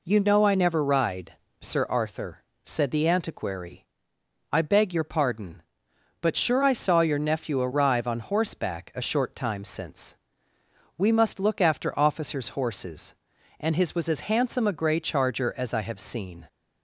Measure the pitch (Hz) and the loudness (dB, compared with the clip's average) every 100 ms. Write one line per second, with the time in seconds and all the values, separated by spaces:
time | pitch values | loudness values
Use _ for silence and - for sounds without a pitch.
0 | - 208 202 208 208 190 180 160 143 139 | 4 4 6 4 4 4 2 2 2 2
1 | 110 92 87 - _ _ - 139 - 120 | 2 -2 -10 -20 _ _ -4 -2 0 0
2 | 107 - 98 - _ _ - - 139 151 | -2 -4 -8 -10 _ _ -8 -2 0 2
3 | 160 180 165 - 104 95 87 - _ _ | 2 0 -2 -6 -4 -4 -8 -14 _ _
4 | _ _ _ _ _ 151 156 202 208 170 | _ _ _ _ _ -2 4 2 4 0
5 | 156 160 135 110 92 82 _ _ _ _ | -2 0 0 0 -8 -12 _ _ _ _
6 | _ _ 165 - - 254 277 262 - 170 | _ _ -2 0 0 2 2 0 2 2
7 | 165 147 151 156 - 135 127 139 143 123 | 4 2 0 -2 0 0 0 2 2 2
8 | 120 117 107 202 220 - 101 85 - 123 | 0 -4 -2 -2 -2 -2 -4 -4 -8 -8
9 | - 147 131 - 127 101 101 - 85 - | -2 -2 -2 -2 -4 -4 -6 -10 -10 -12
10 | - - _ _ _ _ _ _ _ - | -20 -20 _ _ _ _ _ _ _ 0
11 | 208 226 220 - 202 - 170 151 160 - | 2 4 2 2 -2 2 2 2 -4 2
12 | 147 - 151 139 120 - 123 - 90 76 | 0 0 -6 -6 -6 -2 -2 -4 -10 -10
13 | - _ _ _ _ _ 160 156 180 175 | -16 _ _ _ _ _ -2 0 0 0
14 | 165 156 - 220 254 - 220 165 160 160 | -2 -4 0 0 0 0 -2 0 0 0
15 | - 147 131 123 123 - 127 117 98 101 | 0 0 0 0 -2 -2 -2 -2 -4 -8
16 | - 120 92 85 82 _ _ _ | -6 -6 -6 -10 -18 _ _ _